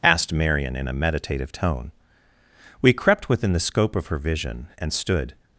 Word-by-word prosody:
asked 80 0 +6
Marion 75 -5 0
in 65 +1 -5
a 65 - -5
meditative 70 -2 -3
tone. 80 -9 -3 0.9
We 130 - +9
crept 200 - +3
within 115 -6 +1
the 85 - +1
scope 105 +4 +1
of 95 - -3
her 80 - -3
vision, 75 -3 -5
and 75 +1 -4
stood. 75 -4 -1
80 Hz, 170 wpm, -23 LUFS, 70-90 Hz, 0.9 s, We